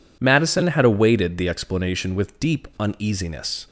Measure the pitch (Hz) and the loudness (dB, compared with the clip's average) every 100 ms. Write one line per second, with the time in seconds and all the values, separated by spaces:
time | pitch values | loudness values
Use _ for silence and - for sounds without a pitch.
0 | _ _ 131 139 160 - 175 156 127 101 | _ _ 2 4 4 0 0 4 4 6
1 | 110 117 87 87 90 - - 92 92 90 | 4 4 0 -2 -4 -4 -6 -4 -2 -4
2 | 92 92 98 _ 156 156 - - 104 - | -4 -4 -4 _ -2 -2 -6 -6 -6 -4
3 | 104 98 87 76 - - - | -6 -4 -6 -8 -10 -10 -12